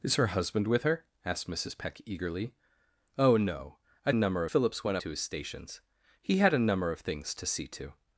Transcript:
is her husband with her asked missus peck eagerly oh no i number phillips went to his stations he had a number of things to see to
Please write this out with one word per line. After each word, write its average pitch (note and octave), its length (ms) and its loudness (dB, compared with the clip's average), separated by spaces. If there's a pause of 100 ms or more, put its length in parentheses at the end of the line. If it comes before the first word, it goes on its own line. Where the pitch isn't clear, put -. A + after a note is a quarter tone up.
is - 120 0
her B2 120 4
husband G2 400 0
with A#2 140 2
her D#3+ 240 0 (180)
asked - 240 -4
missus - 280 -6
peck - 320 -8
eagerly F2+ 480 -4 (640)
oh C3 180 8
no D2+ 400 0 (260)
i D3 80 2
number F#2+ 340 2
phillips A#2+ 400 0
went G2 120 0
to E2 120 -4
his D2+ 120 -6
stations - 580 -10 (400)
he F#3+ 180 0
had G3 140 6
a D3 60 4
number F#2+ 340 2
of D#2 80 -6
things D2+ 360 -6
to - 100 -10
see - 220 -6
to - 260 -12 (240)